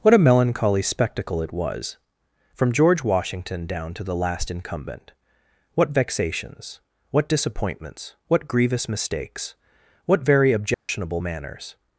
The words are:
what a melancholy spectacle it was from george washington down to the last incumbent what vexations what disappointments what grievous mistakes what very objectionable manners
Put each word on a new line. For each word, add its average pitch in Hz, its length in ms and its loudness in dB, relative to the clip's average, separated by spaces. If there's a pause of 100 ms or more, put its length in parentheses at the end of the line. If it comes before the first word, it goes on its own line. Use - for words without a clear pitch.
what 220 140 8
a 185 120 6
melancholy 120 540 4
spectacle 95 600 -2
it 80 100 -8
was 78 440 -6 (580)
from 127 160 2
george 151 320 4
washington 92 640 -2
down 85 260 -6
to 95 100 -8
the 92 120 -2
last 90 340 -2
incumbent 78 640 -10 (640)
what 165 160 2
vexations - 880 -4 (320)
what 151 160 2
disappointments - 880 -4 (120)
what 165 200 0
grievous 120 420 0
mistakes - 640 -6 (540)
what 170 160 2
very 135 300 6
objectionable 95 680 -4
manners 82 560 -8 (220)